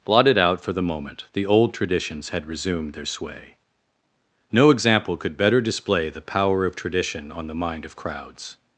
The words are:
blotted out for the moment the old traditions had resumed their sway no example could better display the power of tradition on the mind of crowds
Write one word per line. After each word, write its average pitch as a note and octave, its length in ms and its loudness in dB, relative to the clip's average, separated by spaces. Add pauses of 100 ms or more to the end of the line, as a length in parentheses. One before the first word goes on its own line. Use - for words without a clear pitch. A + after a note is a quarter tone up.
blotted B2 340 6
out F2+ 240 4
for - 120 -4
the F#2 80 -2
moment E2 520 -6
the G2 120 -2
old G#2+ 280 4
traditions E2+ 560 -4
had D#2 180 -6
resumed D#2+ 460 -6
their D2 120 -12
sway - 500 -12 (960)
no C3+ 200 8
example A2 460 2
could D#2+ 200 -6
better G#2+ 240 4
display G2 480 -2
the C#2+ 120 -10
power G2 440 0
of F2+ 100 -2
tradition E2 560 -4
on D#2+ 160 -10
the D#2 80 -10
mind D#2+ 300 -6
of D#2 100 -16
crowds D2+ 640 -12 (200)